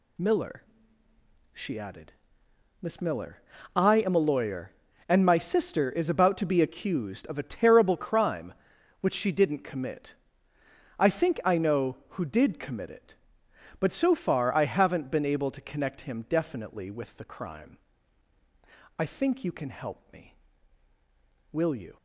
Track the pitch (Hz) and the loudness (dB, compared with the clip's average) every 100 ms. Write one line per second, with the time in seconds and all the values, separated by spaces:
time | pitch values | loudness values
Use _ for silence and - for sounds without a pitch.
0 | _ - 185 214 - - _ _ _ _ | _ -4 0 0 -2 -12 _ _ _ _
1 | _ _ _ _ _ - - 107 101 85 | _ _ _ _ _ -14 -10 -8 -10 -14
2 | 78 _ _ _ _ _ _ _ 170 - | -20 _ _ _ _ _ _ _ -10 -6
3 | 175 127 78 - _ - - 185 190 220 | -4 -4 -6 -14 _ -20 -4 2 4 4
4 | 190 175 151 135 110 92 85 _ _ _ | 4 2 2 2 0 -4 -10 _ _ _
5 | - 185 185 170 - 359 - 165 131 170 | 2 4 6 4 2 -2 0 0 0 0
6 | 156 160 185 196 175 175 160 - 202 156 | -2 4 4 2 0 2 2 0 -4 -2
7 | 101 98 - 143 - - 233 226 190 175 | -4 -10 -10 -8 -8 2 6 6 6 0
8 | - 220 196 90 85 - _ _ _ _ | 0 0 0 -2 -10 -18 _ _ _ _
9 | 190 - 202 156 185 143 - 135 127 - | -4 -2 -4 2 2 0 -6 -6 -6 -8
10 | - - _ _ _ _ _ _ _ - | -16 -20 _ _ _ _ _ _ _ 2
11 | 196 - 359 - 190 170 160 143 131 127 | 2 4 0 0 0 2 2 2 0 -6
12 | _ - 156 220 269 160 - 113 90 - | _ -8 -2 2 2 0 -10 -8 -8 -14
13 | _ - _ _ _ _ - - 190 - | _ -20 _ _ _ _ -20 -2 -2 2
14 | 349 349 - 135 123 151 143 131 185 175 | 2 2 2 0 2 2 2 4 2 2
15 | 131 156 143 143 139 - - 147 135 - | -2 -2 0 0 -2 -6 -10 -4 -4 -6
16 | - 113 113 165 156 127 107 107 95 107 | -10 -10 -2 -2 -2 -10 -10 -10 -10 -10
17 | 107 - 107 - 104 78 - - _ _ | -12 -14 -18 -12 -12 -12 -18 -20 _ _
18 | _ _ _ _ _ _ _ - - - | _ _ _ _ _ _ _ -20 -18 -8
19 | 160 - 269 262 180 - 139 - 117 92 | -8 -2 -2 -2 -6 -6 -12 -10 -10 -12
20 | _ 80 - _ _ _ _ _ _ _ | _ -20 -20 _ _ _ _ _ _ _
21 | _ _ _ _ _ 147 165 127 82 - | _ _ _ _ _ -4 -2 -4 -10 -18